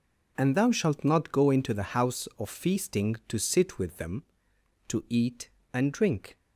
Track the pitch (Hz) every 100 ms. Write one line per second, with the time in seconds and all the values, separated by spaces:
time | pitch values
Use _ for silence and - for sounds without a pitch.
0 | _ _ _ - 135 147 240 226 160 143
1 | 139 160 - 139 143 135 131 104 98 123
2 | 123 - - - 104 - 170 202 - 104
3 | 104 113 - 110 - - 180 - 90 -
4 | 82 80 - _ _ _ _ _ - 117
5 | - 120 120 123 - _ _ 127 143 -
6 | 214 101 - - _